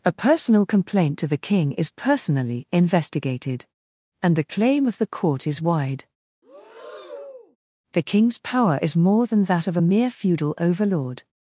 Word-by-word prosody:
A 180 - +2
personal 230 - +3
complaint 185 -7 0
to 165 - -1
the 150 0 -1
king 165 -4 -1
is 165 -2 -1
personally 135 - -1
investigated. 150 -8 -1 0.6
And 175 -2 +3
the 160 -3 -2
claim 265 +6 +1
of 225 - -3
the 220 - 0
court 155 -8 -3
is 150 +1 -3
wide. 145 -5 -2 1.9
The 170 - 0
king's 225 +7 +2
power 235 - 0
is 160 0 -1
more 205 +8 +4
than 215 -3 +2
that 180 -2 -1
of 180 -2 -3
a 175 - +2
mere 210 +9 +2
feudal 165 -9 -2
overlord. 170 -8 -1
175 Hz, 150 wpm, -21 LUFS, 150-210 Hz, 1.9 s, more